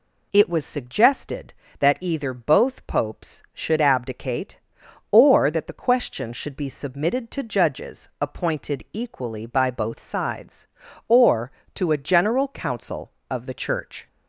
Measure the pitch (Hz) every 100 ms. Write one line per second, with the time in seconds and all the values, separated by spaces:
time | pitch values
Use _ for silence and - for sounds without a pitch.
0 | _ _ _ 202 - 165 - 147 123 -
1 | 240 269 - 107 - - _ - 139 143
2 | 180 160 135 127 - 165 254 - - 151
3 | 110 - - - _ - - 160 147 131
4 | 123 - 135 123 196 - _ _ - -
5 | _ 214 285 180 135 156 - - - 247
6 | - - 117 120 151 135 139 - 139 135
7 | 156 247 233 - 233 202 165 135 71 -
8 | - _ 143 - 170 156 - 139 - 202
9 | 240 - 123 110 117 135 131 123 110 117
10 | - 196 147 113 - - - _ - -
11 | _ 240 220 113 120 _ _ - 175 151
12 | 131 175 196 247 277 - 156 120 - 78
13 | - _ _ 127 127 131 - 107 - -
14 | - _